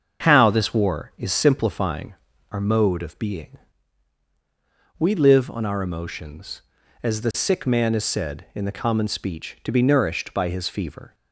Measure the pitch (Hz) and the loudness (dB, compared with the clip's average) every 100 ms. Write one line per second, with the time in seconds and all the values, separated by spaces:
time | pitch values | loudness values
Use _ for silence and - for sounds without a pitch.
0 | _ _ 165 143 113 110 104 113 101 80 | _ _ 6 6 6 4 0 0 0 -2
1 | - - 104 - 151 135 110 - 95 78 | -8 -8 -6 2 2 2 -2 -2 -4 -4
2 | - - _ _ _ 101 101 110 104 87 | -10 -18 _ _ _ -4 0 2 2 0
3 | 85 - 107 92 - - _ _ _ _ | -6 -6 -6 -6 -10 -20 _ _ _ _
4 | _ _ _ _ _ _ _ _ _ _ | _ _ _ _ _ _ _ _ _ _
5 | 170 202 139 135 127 117 107 101 92 82 | 0 4 6 6 4 -4 -2 -2 -2 -4
6 | 85 - 76 78 - - _ _ _ _ | -6 -10 -14 -14 -16 -18 _ _ _ _
7 | 120 110 117 - - 185 131 120 113 113 | -4 -2 -4 -4 -2 0 2 0 2 0
8 | - 107 78 78 - 107 98 - 120 110 | -2 -4 -6 -8 -10 -6 -6 -4 -2 0
9 | 107 - 101 80 - - - 120 127 143 | -2 -4 -6 -8 -12 -10 -2 0 2 2
10 | 90 - - - 90 90 87 - 82 - | 0 -4 -6 -4 -2 -4 -6 -6 -6 -8
11 | 85 _ _ | -20 _ _